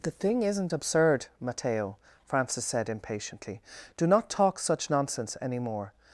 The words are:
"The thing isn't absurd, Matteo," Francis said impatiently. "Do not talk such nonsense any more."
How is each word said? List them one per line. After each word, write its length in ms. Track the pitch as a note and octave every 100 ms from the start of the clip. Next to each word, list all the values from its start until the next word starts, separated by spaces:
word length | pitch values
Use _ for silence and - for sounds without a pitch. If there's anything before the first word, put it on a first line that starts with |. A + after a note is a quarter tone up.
"The 80 | E3
thing 300 | - G3 B3
isn't 320 | G3+ G3+ F3+
absurd, 540 | D#3+ - E3 D#3+ C3+ - _
Matteo," 560 | B2 A#2+ C3 A2 G2+ G2+ _ _
Francis 400 | _ C3+ B2+ -
said 240 | - B2 A2
impatiently. 720 | A2 - G#2+ - G#2 - G2+ - - - -
"Do 100 | E3
not 220 | G#3 -
talk 280 | - G3 -
such 320 | - D#3+ -
nonsense 460 | C#3+ C#3 - A2 -
any 180 | C3 B2
more." 320 | A#2+ G#2+ G2+ _ _